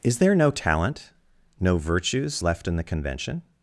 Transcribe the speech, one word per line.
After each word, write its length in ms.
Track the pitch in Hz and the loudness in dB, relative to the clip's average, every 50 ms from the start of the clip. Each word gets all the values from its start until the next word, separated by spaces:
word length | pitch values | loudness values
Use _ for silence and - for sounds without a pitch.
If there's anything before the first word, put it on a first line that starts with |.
| - | 0
Is 140 | 127 120 | 0 2
there 160 | - 185 190 202 | 4 4 4 6
no 160 | 180 151 143 | 6 4 4
talent, 640 | - - - 87 78 78 85 113 147 - - - _ _ _ _ _ _ _ _ _ _ | 2 0 0 0 0 2 0 -2 -4 -8 -16 -20 _ _ _ _ _ _ _ _ _ _
no 180 | 92 90 90 | 2 2 2
virtues 640 | 85 73 80 85 90 - - - 131 143 147 143 - | 2 0 0 -2 0 0 -2 -2 -2 -4 -4 -6 -2
left 280 | 87 85 82 - - 92 | 0 0 -2 -2 -4 -4
in 80 | 85 | -4
the 80 | 85 82 | -4 -4
Convention? 580 | - 90 78 71 71 67 65 - - 143 170 - _ _ _ | -4 -6 -4 -4 -6 -6 -6 -8 -8 -8 -8 -10 _ _ _